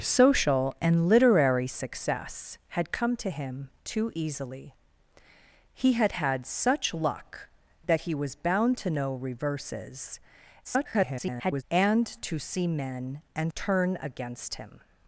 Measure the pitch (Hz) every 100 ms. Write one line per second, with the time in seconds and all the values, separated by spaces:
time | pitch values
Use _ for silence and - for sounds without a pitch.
0 | - - 262 269 - 131 131 - 165 170
1 | 170 226 254 190 135 127 127 - 131 -
2 | - 131 - - - - _ - 170 -
3 | 240 240 196 147 135 131 135 _ - 214
4 | 226 165 156 139 127 131 139 _ _ _
5 | _ _ _ - _ _ _ - 262 233
6 | 208 - 147 131 127 - 247 294 - 165
7 | 156 95 - - - _ _ _ - 160
8 | - 147 143 - 170 190 233 247 185 151
9 | 135 131 131 123 147 143 - 110 113 131
10 | - - - - - - - 262 - 220
11 | 151 131 - 123 190 139 - 175 196 220
12 | 233 - - 156 - 190 175 156 135 127
13 | 127 143 _ - 160 - - 190 180 185
14 | 143 - 123 123 - - 107 95 _ _